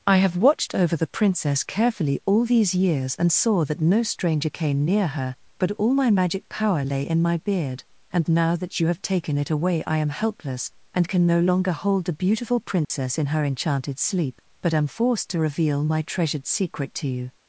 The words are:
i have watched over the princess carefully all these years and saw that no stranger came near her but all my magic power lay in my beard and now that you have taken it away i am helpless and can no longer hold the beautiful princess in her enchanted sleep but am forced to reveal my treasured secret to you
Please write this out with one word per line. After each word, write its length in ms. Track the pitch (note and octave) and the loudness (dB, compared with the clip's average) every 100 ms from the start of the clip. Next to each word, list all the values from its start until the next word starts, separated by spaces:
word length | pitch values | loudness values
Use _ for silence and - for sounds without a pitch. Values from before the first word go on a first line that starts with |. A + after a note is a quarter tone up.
| - | 4
i 100 | F#3+ | 4
have 180 | F#3+ | 4
watched 380 | F3 A#3+ D#4 - | 4 4 4 -2
over 220 | G3+ F3 | 0 0
the 120 | D#3+ E3+ | 0 -2
princess 560 | - G#3 F3+ D3 C#3+ | 0 0 2 -2 -2
carefully 580 | - - A#3+ - D3 C#3 | -4 0 0 0 -2 0
all 180 | - G#3 | 0 0
these 300 | A#3+ A#3+ G3+ | 4 2 2
years 420 | F3+ F#3 C#3+ C3 | 2 2 0 -2
and 160 | - F3 | 0 0
saw 320 | - A#3 G3 | 2 2 0
that 160 | D3 D3+ | 0 0
no 200 | D#3+ G#3 | 2 2
stranger 480 | A3+ - F3 D#3 D3+ | 0 -2 0 0 -2
came 340 | - D#3 C#3 | -2 -2 0
near 220 | D3+ G#3 | 2 0
her 300 | F3 C#3 C3 B2+ - _ | 0 -2 -6 -8 -16 _
but 120 | F3+ | -4
all 200 | G#3 A3 | 0 0
my 160 | C4+ C4 | 2 2
magic 400 | G3 F3+ F#3+ _ | 2 2 -2 _
power 340 | - G#3+ E3 | -4 0 0
lay 240 | C3+ C#3 C#3 | 0 -2 0
in 140 | E3 | 0
my 160 | E3+ E3+ | 2 0
beard 480 | - G3 C#3 B2+ - - _ | -2 -2 -2 -6 -12 -20 _
and 160 | F3 D#3+ | -2 2
now 300 | E3 E3 E3+ | 2 2 0
that 240 | F3+ - | -4 -2
you 60 | E3 | 0
have 160 | E3+ | 0
taken 360 | - F#3+ - C#3+ | -2 -2 0 -2
it 120 | C#3+ | 0
away 340 | D3+ F3 E3+ - | 0 0 -2 0
i 120 | D#3 | 0
am 120 | D3+ | -2
helpless 640 | C#3+ A3 - C#3+ B2+ - - - | -2 -4 -4 -8 -6 -8 -14 -6
and 120 | - F3 | -2 0
can 200 | F3+ E3+ | 2 4
no 140 | E3+ | 4
longer 320 | F3 F#3 F#3 | 2 2 0
hold 340 | D#3 G3+ G3 F3 | -2 0 0 -2
the 80 | |
beautiful 460 | D#3 F3+ A3 A#3 B3 | -2 0 0 0 -4
princess 580 | - F3+ D3+ - B2+ - | 0 -2 -2 -4 -4 -2
in 80 | C#3+ | -2
her 180 | D#3 | 0
enchanted 540 | C#3+ C3 D#3+ C#3 C#3+ C3+ | 0 -2 -2 -2 -4 -6
sleep 420 | - F#3 C#3 - _ _ | -2 -2 -2 -4 _ _
but 100 | E3 | 0
am 140 | D#3 D3 | 0 0
forced 420 | - A#3+ A3+ - | 0 -2 0 -4
to 100 | E3+ | -2
reveal 440 | D#3 C#3+ D#3 C#3+ | -2 0 0 0
my 160 | D3+ D#3 | 0 -2
treasured 460 | D#3 - D#3+ D3 - | -2 -2 -2 -2 -6
secret 480 | - F#3 - C3+ | -4 -4 -4 -6
to 140 | - C#3 | -4 -4
you 240 | B2+ B2 _ | -4 -6 _